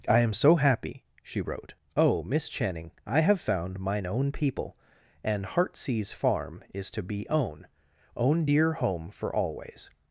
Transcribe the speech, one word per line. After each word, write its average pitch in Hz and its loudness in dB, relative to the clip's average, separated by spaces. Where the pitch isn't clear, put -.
"I 120 4
am 113 2
so 156 6
happy," 131 0
she - -4
wrote. - -6
"Oh, 123 4
Miss 120 -2
Channing, 85 -4
I 127 2
have 180 4
found 92 -2
'mine 98 -2
own 131 0
people,' - -2
and 104 -2
Heartsease 117 -2
Farm 85 -2
is 98 -6
to 104 -4
be 101 -4
own, 92 -2
own 151 2
dear 151 2
home 92 -2
for - -6
always. - -4